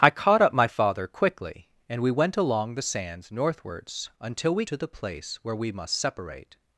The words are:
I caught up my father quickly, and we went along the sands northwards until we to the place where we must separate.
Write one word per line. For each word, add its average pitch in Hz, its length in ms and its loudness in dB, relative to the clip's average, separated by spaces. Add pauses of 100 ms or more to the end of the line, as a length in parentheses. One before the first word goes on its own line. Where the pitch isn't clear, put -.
I 143 60 10
caught 208 320 4
up 190 100 6
my 123 160 4
father 98 380 0
quickly, 87 640 -4 (180)
and 120 140 -4
we 123 80 4
went 151 260 2
along 117 380 0
the 127 80 -6
sands 87 500 -6
northwards 120 760 -6 (100)
until 120 360 -2
we 220 100 -2
to 147 140 -6
the 160 100 -6
place - 540 -10
where 113 140 -4
we 113 140 -2
must 92 260 -6
separate. 82 600 -6 (200)